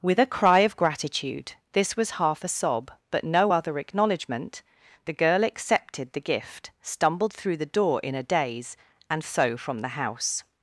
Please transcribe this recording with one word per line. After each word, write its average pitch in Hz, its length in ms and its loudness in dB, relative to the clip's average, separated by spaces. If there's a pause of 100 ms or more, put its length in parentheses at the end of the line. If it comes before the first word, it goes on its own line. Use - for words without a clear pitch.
With 180 140 2
a 254 80 6
cry 185 360 6
of 196 140 2
gratitude 143 760 -2 (200)
this 196 220 0
was 226 160 -2
half 156 320 0
a 180 40 -6
sob, 131 440 -2 (200)
but - 120 -2
no 180 300 4
other 165 280 0
acknowledgment, 170 840 -2 (420)
the 165 80 -6
girl 165 300 4
accepted - 720 -2
the 143 80 -6
gift, - 500 -6 (100)
stumbled 180 520 0
through 180 240 -4
the 151 80 -4
door 165 360 0
in 135 140 -6
a 131 80 -6
daze, 127 540 -4 (340)
and 156 140 -2
so 120 320 0
from 120 240 -6
the 131 80 -6
house. 127 560 -6 (180)